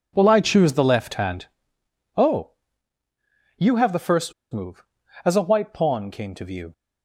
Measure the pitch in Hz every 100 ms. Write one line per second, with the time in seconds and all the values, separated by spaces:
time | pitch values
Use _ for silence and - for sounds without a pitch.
0 | _ - 202 220 - 208 170 135 131 123
1 | - - 95 90 - _ _ _ _ _
2 | _ - 285 131 - _ _ _ _ _
3 | _ _ _ _ _ _ 196 233 247 175
4 | - 170 - - _ 107 90 - _ _
5 | _ - 180 190 175 214 208 - 160 120
6 | 101 - 101 92 92 92 85 - _ _